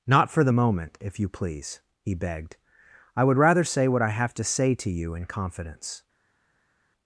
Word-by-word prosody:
"Not 135 Hz, +3 st, +6 dB
for 160 Hz, -, +3 dB
the 130 Hz, -3 st, +3 dB
moment, 110 Hz, -10 st, +1 dB
if 100 Hz, +1 st, -11 dB
you 100 Hz, -3 st, -2 dB
please," 80 Hz, -6 st, -8 dB, 0.2 s
he 100 Hz, -, -3 dB
begged. 85 Hz, -2 st, -8 dB, 0.6 s
"I 125 Hz, -, +4 dB
would 135 Hz, -1 st, +4 dB
rather 170 Hz, +4 st, +6 dB
say 135 Hz, -2 st, +1 dB
what 125 Hz, -2 st, +2 dB
I 110 Hz, -, +1 dB
have 120 Hz, +2 st, -2 dB
to 110 Hz, -, -5 dB
say 130 Hz, -2 st, +2 dB
to 105 Hz, -, -6 dB
you 85 Hz, -1 st, -6 dB
in 85 Hz, +1 st, -10 dB
confidence. 90 Hz, -5 st, -9 dB
105 Hz, 185 wpm, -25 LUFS, 85-130 Hz, 0.6 s, Not